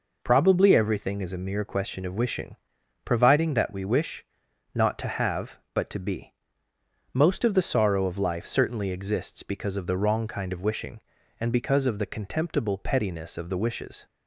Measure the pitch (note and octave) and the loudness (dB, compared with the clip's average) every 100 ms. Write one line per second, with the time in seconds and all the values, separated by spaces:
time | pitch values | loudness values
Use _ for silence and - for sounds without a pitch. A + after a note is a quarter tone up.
0 | _ _ - B2 F3 F3+ G3+ C3+ G#2+ G#2 | _ _ 2 4 6 6 6 6 4 0
1 | - G2+ F2+ F2+ F#2+ G2+ G2+ G2 G2 - | -2 -4 -4 -4 -4 -4 -2 -2 -2 -6
2 | F#2 F#2+ A#2+ - - G#2 _ _ _ _ | -6 -2 -2 -4 -8 -14 _ _ _ _
3 | - A#2+ B2 D3+ E3 A#2+ - G2 F#2+ B2+ | -2 4 4 4 2 0 0 -2 0 0
4 | E3 - _ _ _ _ _ A2+ A2 - | 0 -12 _ _ _ _ _ 0 0 0
5 | A2+ - A2+ E2+ A2 - _ - F2+ - | -6 -2 -2 -2 -6 -14 _ -6 -4 -4
6 | F#2 E2+ - _ _ _ _ _ _ _ | -4 -6 -8 _ _ _ _ _ _ _
7 | _ B2+ D#3 - A#3 F#3+ - A#2+ G#2+ G2 | _ 4 4 4 2 2 2 2 4 2
8 | F#2+ F#2+ F#2+ E2+ - - B2 A#2+ G2 F#2 | 0 0 -2 -2 -2 0 0 0 -4 -4
9 | G2 G2+ - - - G2 G#2 G2 F2+ F#2 | -2 -4 -4 -16 -8 -6 -4 -4 -2 0
10 | G#2 A2 A2 - F#2+ F2 G2+ G#2+ C2+ G#2+ | 0 0 -2 -6 -6 -2 -2 -4 -10 -12
11 | _ _ _ _ A#2 A#2+ - C#3 C3+ G#2 | _ _ _ _ -2 0 2 0 2 -2
12 | G#2 - G2 D#3 E3+ D#3 G#2+ G2 - C3 | -4 -4 -4 -4 -2 -2 -2 -2 0 0
13 | G2+ E2+ E2 - E2+ F#2 A2+ - - - | -2 -4 -8 -8 -4 -2 -2 -2 -10 -14
14 | - _ | -18 _